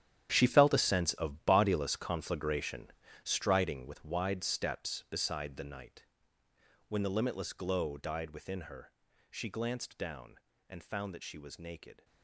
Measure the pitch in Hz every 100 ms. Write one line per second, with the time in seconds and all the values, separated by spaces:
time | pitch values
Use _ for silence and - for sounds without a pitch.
0 | _ _ - - 120 - 143 131 - 95
1 | 87 - 78 73 - 98 101 82 71 -
2 | - 82 - 82 76 73 - 60 - -
3 | - - - - - 95 90 69 64 73
4 | 76 87 92 98 - - 90 - - -
5 | - 80 - 78 73 69 71 69 60 -
6 | _ _ _ _ _ _ _ _ _ 107
7 | 98 101 123 95 95 - 92 92 80 71
8 | 78 80 82 78 - 95 80 67 - _
9 | _ _ _ - 107 110 117 123 - -
10 | 87 71 58 53 _ _ _ 92 - 104
11 | 101 87 - 78 71 - 85 85 - -
12 | _ _